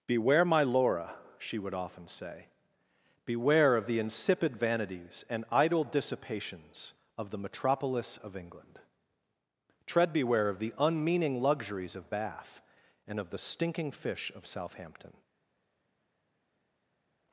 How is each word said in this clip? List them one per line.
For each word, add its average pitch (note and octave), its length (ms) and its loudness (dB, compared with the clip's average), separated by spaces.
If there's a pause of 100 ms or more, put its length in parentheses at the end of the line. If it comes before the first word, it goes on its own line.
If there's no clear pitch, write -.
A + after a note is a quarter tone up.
Beware C3 360 6
my E3 200 4
Laura A#2+ 520 2 (220)
(she - 200 -8
would G2 160 -4
often F2+ 340 -8
say) E2+ 400 -12 (760)
Beware C3 520 6
of G#2+ 100 2
the A#2 140 2
insipid B2+ 580 2
Vanities G2+ 720 -2
and A2+ 220 -2
idle D#3+ 320 4
Dissipations A2 1080 -6 (240)
of G#2 120 -8
the G#2 80 -6
Metropolis C3 800 -2
of F#2+ 180 -14
England; F2 460 -14 (1040)
tread E3+ 260 2
Beware A#2+ 380 2
of F#2+ 100 -4
the A2 180 -4
unmeaning D#3 640 0
Luxuries G#2 540 -2
of F#2 160 -10
Bath - 520 -8 (460)
and G#2 120 -4
of F2+ 100 -6
the F#2+ 80 -8
stinking E3 540 -4
fish - 440 -6
of - 120 -16
Southampton." - 680 -12 (2250)